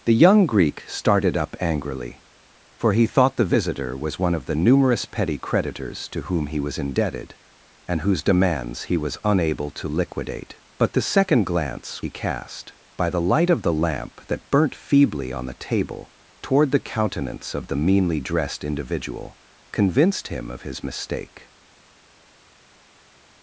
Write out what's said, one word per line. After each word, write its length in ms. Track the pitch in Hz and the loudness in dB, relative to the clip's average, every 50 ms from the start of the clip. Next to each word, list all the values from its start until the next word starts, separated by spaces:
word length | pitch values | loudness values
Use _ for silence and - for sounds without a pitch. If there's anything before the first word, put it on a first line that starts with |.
| _ | _
The 100 | 117 117 | 4 6
young 320 | 113 156 180 214 214 190 | 6 8 8 8 6 4
Greek 360 | 127 110 104 85 73 - - - | 4 4 4 4 4 0 -4 -14
started 500 | - - - - - 101 98 85 90 73 | -12 -14 -2 2 2 2 4 2 2 0
up 180 | 85 78 - - - | 0 -4 -4 -4 -4
angrily, 640 | 92 85 78 76 73 73 65 65 60 60 58 - _ _ _ _ _ _ _ _ _ _ _ | -2 -2 -2 -2 -4 -6 -8 -8 -8 -10 -12 -16 _ _ _ _ _ _ _ _ _ _ _
for 180 | _ - 113 98 | _ 0 2 4
he 120 | 110 117 | 4 2
thought 320 | 107 - 139 127 135 - | 2 4 2 2 2 2
the 200 | - 110 87 113 | 0 0 2 2
visitor 380 | 117 82 87 73 - 67 64 65 | 0 0 -2 -4 -4 -6 -6 -6
was 220 | 67 71 78 - | -4 -4 -6 -2
one 160 | - 90 87 87 | 0 0 0 0
of 120 | 78 67 | -2 -2
the 100 | - 76 | -2 -2
numerous 500 | 76 87 110 131 139 135 131 120 - - | 2 4 6 6 6 4 2 0 -2 -4
petty 320 | - - - 98 80 76 | -6 -4 -2 -2 -2 -2
creditors 720 | 69 - - - 101 76 73 - - 67 60 53 - - - | -6 -4 -2 -2 0 -2 -2 -6 -6 -10 -10 -8 -10 -12 -8
to 120 | - 85 | -8 -8
whom 260 | 71 73 90 82 76 | -4 -2 -2 -2 -2
he 120 | 73 76 73 | -2 -2 -4
was 200 | 71 73 71 80 | -4 -2 -4 -4
indebted, 560 | 71 71 67 110 107 92 69 60 - - - _ _ _ _ _ _ _ _ _ _ | -4 -2 -2 -2 -2 -2 -4 -8 -12 -12 -18 _ _ _ _ _ _ _ _ _ _
and 140 | - 90 78 | -4 -4 -2
whose 220 | 78 98 98 78 - | 0 0 0 0 2
demands 600 | 104 92 90 95 92 80 67 60 58 60 - - | 2 4 4 4 2 2 -2 -4 -6 -10 -10 -4
he 120 | - 90 | -2 -2
was 220 | 82 73 73 - - - | -2 0 -4 -6 -4 -2
unable 460 | 107 104 95 85 80 76 - 73 73 | 0 2 2 2 0 0 -2 -4 -8
to 180 | - - - | -6 -8 -6
liquidate; 720 | 80 73 87 - - - - 65 64 62 57 - _ - _ _ _ _ _ | -4 -2 -2 -2 -2 -4 -8 -6 -6 -8 -8 -10 _ -18 _ _ _ _ _
but 140 | 120 - - | -2 0 2
the 100 | 131 - | -2 -2
second 420 | - - 196 196 - 156 120 98 | 2 2 2 2 4 2 2 2
glance 580 | - 87 85 76 67 55 50 - - - - | 2 0 0 0 -2 -6 -8 -12 -14 -12 -8
he 100 | - 101 | -8 -8
cast, 640 | - - - 95 71 58 - - - - - - - _ _ _ _ | -8 -4 -4 -4 -4 -4 -8 -12 -16 -16 -18 -20 -20 _ _ _ _
by 140 | - 90 85 | -2 -2 0
the 120 | 87 87 | 0 0
light 280 | 85 90 117 147 175 170 | 0 2 2 2 2 2
of 140 | 170 117 90 | 2 2 2
the 100 | 92 82 | 0 2
lamp 480 | 78 82 82 73 58 57 53 _ - - | 2 0 0 -2 -4 -8 -10 _ -20 -6
that 240 | - 87 - - _ | -6 -6 -6 -2 _
burnt 240 | - 143 156 143 - | 2 2 2 2 -2
feebly 580 | - - - - 139 143 110 78 71 65 64 65 | -8 -2 2 4 6 6 4 2 -4 -4 -4 -6
on 140 | 65 64 | -6 -6
the 80 | 64 - | -8 -10
table, 580 | _ - - 123 104 85 - 52 50 50 - _ _ _ _ _ _ - | _ -6 -2 0 0 0 -2 -6 -12 -12 -16 _ _ _ _ _ _ -4
toward 280 | - 131 143 151 139 | 2 4 4 4 4
the 160 | 135 139 - | 2 0 0
countenance 680 | - - 117 110 101 - 87 71 60 58 - - - - | -2 -2 -2 -2 0 -2 -4 -4 -4 -6 -8 -10 -8 -8
of 120 | 73 65 | -8 -4
the 100 | - - | -4 -2
meanly 440 | 69 76 92 98 98 95 87 82 76 | 0 2 4 4 4 4 2 0 -2
dressed 420 | 65 - 85 82 73 69 - - - | -2 -2 -2 -2 -2 -2 -6 -6 -4
individual, 760 | 76 76 71 69 62 82 78 - 67 58 55 53 53 - _ _ _ _ _ _ _ | -4 -4 -4 -4 -4 -4 -4 -4 -6 -8 -8 -10 -12 -16 _ _ _ _ _ _ _
convinced 560 | - - 104 95 87 120 160 202 190 - - | 0 0 2 2 4 4 4 4 2 -2 -8
him 240 | - 85 65 58 58 | -8 -8 -8 -6 -8
of 100 | 60 58 | -10 -10
his 220 | - 71 65 - - | -8 -10 -10 -6 -8
mistake. 680 | 67 62 - - - 76 62 50 - _ - - _ _ _ _ _ _ _ _ _ _ _ _ _ _ _ _ _ _ _ _ _ _ _ _ _ _ _ _ _ _ _ _ _ _ _ _ _ _ _ | -8 -8 -8 -8 -6 -6 -6 -6 -10 _ -20 -20 _ _ _ _ _ _ _ _ _ _ _ _ _ _ _ _ _ _ _ _ _ _ _ _ _ _ _ _ _ _ _ _ _ _ _ _ _ _ _